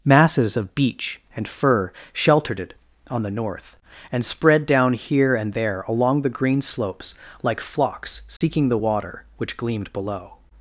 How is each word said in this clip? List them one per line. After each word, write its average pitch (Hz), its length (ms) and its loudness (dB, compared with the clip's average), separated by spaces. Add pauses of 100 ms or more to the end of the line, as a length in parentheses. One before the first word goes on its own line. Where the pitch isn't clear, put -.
Masses 139 520 4
of 104 180 -6
beech - 440 -2 (160)
and 107 140 -6
fir 110 420 0 (220)
sheltered 147 480 2
it 87 120 -12 (380)
on 120 120 -2
the 101 80 -4
north, 107 440 -8 (380)
and 123 120 -2
spread 156 400 4
down 127 280 4
here 135 420 2
and 107 180 -4
there 107 360 -2
along 123 320 2
the 135 80 -2
green 131 320 0
slopes - 540 -6 (280)
like 117 160 -2
flocks - 680 -4
seeking 156 400 0
the 120 80 2
water 107 500 -2 (140)
which - 180 -6
gleamed 113 380 -4
below. 98 400 -8 (260)